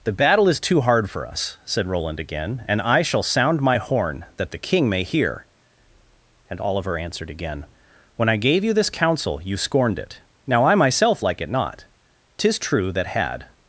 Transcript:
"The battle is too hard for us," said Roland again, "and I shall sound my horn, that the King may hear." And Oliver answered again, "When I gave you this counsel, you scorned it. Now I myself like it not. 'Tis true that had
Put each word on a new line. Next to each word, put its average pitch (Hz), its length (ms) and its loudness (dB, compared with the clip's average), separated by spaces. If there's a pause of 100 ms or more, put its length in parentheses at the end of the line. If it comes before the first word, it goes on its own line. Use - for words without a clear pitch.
"The 110 80 -2
battle 180 380 4
is 151 100 0
too 170 220 2
hard 117 300 2
for 67 160 -8
us," - 360 -8
said - 220 -2
Roland 82 340 -2
again, 82 480 -6
"and 107 140 0
I 131 220 2
shall 120 180 0
sound 139 400 0
my 127 160 2
horn, 85 480 -2 (120)
that 92 120 -4
the - 80 -10
King 156 320 2
may 92 140 0
hear." 92 420 -2 (1040)
And 90 100 -8
Oliver 95 380 -2
answered 85 320 -8
again, 76 380 -10 (480)
"When 113 120 2
I 110 80 4
gave 139 280 2
you 220 100 0
this 208 160 2
counsel, 160 540 0
you 95 140 -4
scorned 117 420 0
it. - 220 -14 (260)
Now 123 180 4
I 170 80 6
myself 196 500 2
like 92 200 -2
it 76 80 -6
not. 110 340 -4 (540)
'Tis 214 200 2
true 95 360 0
that 90 140 0
had 65 420 -4 (200)